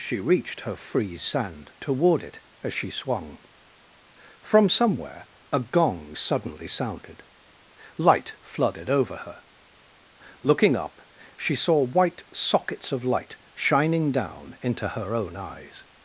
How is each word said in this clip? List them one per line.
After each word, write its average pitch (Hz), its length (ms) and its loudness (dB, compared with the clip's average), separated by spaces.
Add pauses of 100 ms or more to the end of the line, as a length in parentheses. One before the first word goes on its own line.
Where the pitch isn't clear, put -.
She 110 160 -4
reached 135 420 0
her 101 160 -6
free 98 420 -2
sand 87 600 -4
toward 147 460 2
it 73 160 -14 (240)
as 123 80 -2
she - 180 -6
swung. 85 480 -6 (1000)
From 214 300 6
somewhere 87 580 0 (240)
a 143 60 2
gong 104 580 0
suddenly 82 540 -4
sounded. 98 560 -8 (720)
Light 156 460 4
flooded 101 480 -2
over 127 260 2
her. - 280 -14 (1000)
Looking 147 340 4
up, 78 240 -6 (340)
she - 220 -2
saw 156 260 4
white 170 480 0
sockets - 600 -2
of 123 140 -4
light - 320 -2 (160)
shining 156 580 2
down 76 480 -4
into 113 300 -2
her 107 260 -4
own 92 180 -2
eyes. 80 520 -12 (200)